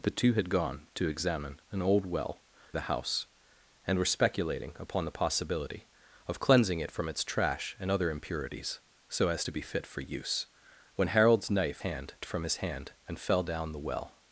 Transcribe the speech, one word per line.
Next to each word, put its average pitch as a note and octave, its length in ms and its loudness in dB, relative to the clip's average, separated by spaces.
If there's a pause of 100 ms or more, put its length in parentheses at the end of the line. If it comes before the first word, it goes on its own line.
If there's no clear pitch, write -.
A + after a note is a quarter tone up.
The G#2 80 2
two B2 220 4
had G2 160 0
gone D#2 460 0
to F#2 120 0
examine D2+ 520 -2 (120)
an G2 100 -2
old G2 260 4
well, E2+ 340 -4 (300)
the D#2 160 -4
house, - 400 -2 (580)
and F#2+ 120 2
were F2+ 80 2
speculating D#2+ 720 0
upon F2 240 -4
the D#2 80 -4
possibility E2 760 -2 (400)
of - 140 -4
cleansing G#2 400 6
it D2 100 -4
from E2 180 -4
its - 160 -2
trash - 540 -2
and F#2+ 140 0
other F2+ 180 2
impurities, D2 720 -6 (280)
so - 200 2
as E2 160 0
to - 100 -4
be D2+ 100 -4
fit - 240 -4
for - 140 -8
use, - 460 -4 (500)
when F#2 120 2
Harold's A2 420 6
knife F2+ 340 0
hand C#2+ 360 -6 (100)
from E2 200 -4
his D#2+ 120 0
hand D2 360 -6 (160)
and F2+ 100 -6
fell F2+ 240 2
down D#2+ 300 -4
the D2+ 60 -8
well. C#2+ 360 -6 (160)